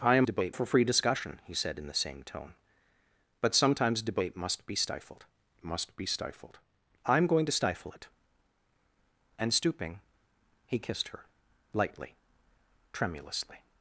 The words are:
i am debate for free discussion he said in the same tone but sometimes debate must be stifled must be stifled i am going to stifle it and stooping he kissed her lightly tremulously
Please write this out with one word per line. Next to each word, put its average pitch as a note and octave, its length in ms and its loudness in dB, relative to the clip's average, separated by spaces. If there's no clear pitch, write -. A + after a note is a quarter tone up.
i A#2+ 140 6
am C3 100 6
debate G2+ 340 0
for B2 140 -2
free B2 180 6
discussion A#2+ 600 0
he F#2 80 -14
said D#2 240 -4
in D2+ 100 -10
the C#2+ 60 -12
same C#2 280 -6
tone - 320 -12
but A#2 160 2
sometimes B2 460 4
debate G2+ 340 -2
must F2+ 300 -6
be G2+ 100 -6
stifled - 500 -6
must E2+ 320 -6
be F#2+ 100 -6
stifled - 540 -8
i C3 120 6
am E3+ 100 6
going D#3+ 180 4
to C#3+ 120 -2
stifle F2+ 360 -2
it - 160 -20
and A2+ 140 0
stooping F#2+ 480 -2
he A#2+ 120 -2
kissed - 300 -4
her - 180 -18
lightly F#2+ 420 -2
tremulously - 720 -6